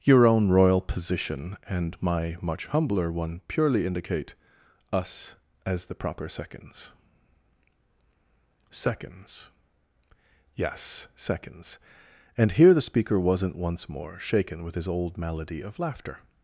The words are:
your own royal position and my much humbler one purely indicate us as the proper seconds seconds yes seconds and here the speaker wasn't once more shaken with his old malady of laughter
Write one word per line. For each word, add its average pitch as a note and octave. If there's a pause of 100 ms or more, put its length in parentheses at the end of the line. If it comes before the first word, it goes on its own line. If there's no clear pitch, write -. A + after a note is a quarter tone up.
your C3
own A2
royal F#2
position E2+ (100)
and F2
my E2+
much E2
humbler G2+
one E2+
purely C3
indicate F2 (580)
us - (300)
as F#2
the -
proper D#2+
seconds - (1800)
seconds - (1040)
yes -
seconds - (600)
and A2
here E3+
the D#3+
speaker A2
wasn't F#2
once E2+
more D#2+
shaken F2+
with E2+
his E2+
old F2
malady E2
of G2+
laughter D3 (240)